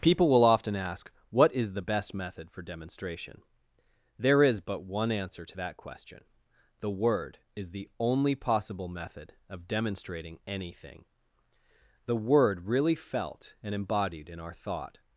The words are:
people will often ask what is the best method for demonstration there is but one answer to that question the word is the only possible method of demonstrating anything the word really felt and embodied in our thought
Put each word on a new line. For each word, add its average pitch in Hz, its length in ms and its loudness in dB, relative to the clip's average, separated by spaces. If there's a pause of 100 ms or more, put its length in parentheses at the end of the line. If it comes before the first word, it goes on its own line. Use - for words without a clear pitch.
people 170 280 6
will 123 140 8
often 113 320 6
ask 92 360 -8 (180)
what 131 240 4
is 113 200 -2
the 98 80 -4
best 104 340 -4
method 90 360 -10
for - 120 -14
demonstration 85 800 -10 (800)
there 139 220 6
is 117 200 4
but 95 200 -6
one 104 300 -2
answer 95 320 -6
to - 140 -14
that 90 200 -8
question - 480 -16 (580)
the 107 80 -2
word 98 500 0 (160)
is 92 160 -10
the 98 260 -8
only 135 380 2
possible 104 520 -2
method 82 460 -10 (160)
of 92 160 -12
demonstrating 92 800 -4
anything 92 600 -12 (1000)
the 120 100 0
word 110 520 4
really 143 260 2
felt - 680 -6
and 104 100 -4
embodied 98 560 -2
in 85 80 -12
our 82 160 -10
thought - 460 -8 (160)